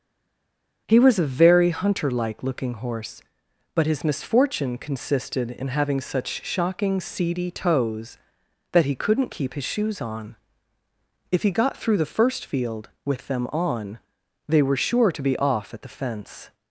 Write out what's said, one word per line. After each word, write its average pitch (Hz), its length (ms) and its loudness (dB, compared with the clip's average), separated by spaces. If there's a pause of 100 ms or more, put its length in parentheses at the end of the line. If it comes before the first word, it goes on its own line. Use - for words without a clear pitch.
(880)
He 226 120 8
was 247 180 6
a 160 80 2
very 170 440 6
hunter 165 420 0
like 117 320 -2
looking 127 300 -4
horse, 113 460 -6 (540)
but 156 120 2
his 156 180 -2
misfortune 151 720 0
consisted 127 720 -4
in 127 180 -6
having 139 320 0
such - 440 -6
shocking 190 560 -2
seedy 175 500 -4
toes, 117 680 -2 (540)
that 165 120 6
he 139 100 0
couldn't 220 360 0
keep - 240 -6
his 143 100 -6
shoes 214 360 -4
on. 110 360 -6 (920)
If 175 120 0
he 202 80 2
got 226 260 0
through 214 200 0
the 160 100 0
first - 380 0
field 113 460 -4 (140)
with 139 220 -2
them 123 220 -2
on, 120 500 -4 (480)
they 151 140 4
were 135 160 2
sure 233 340 2
to 143 120 -10
be 135 160 0
off 127 340 0
at 120 100 -12
the 127 60 -16
fence. - 640 -8 (200)